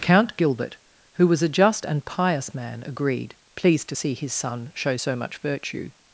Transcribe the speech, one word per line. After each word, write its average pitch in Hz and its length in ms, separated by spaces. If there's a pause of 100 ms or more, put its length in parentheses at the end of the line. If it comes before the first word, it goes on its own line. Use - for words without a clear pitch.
Count 208 340
Gilbert, 123 420 (360)
who 180 140
was 165 160
a 170 60
just 196 360
and 147 220
pious 180 480
man, 117 320
agreed, 131 480 (200)
pleased 165 360
to 143 60
see 135 200
his 131 180
son 120 440
show 131 200
so 127 220
much 120 220
virtue. - 540 (240)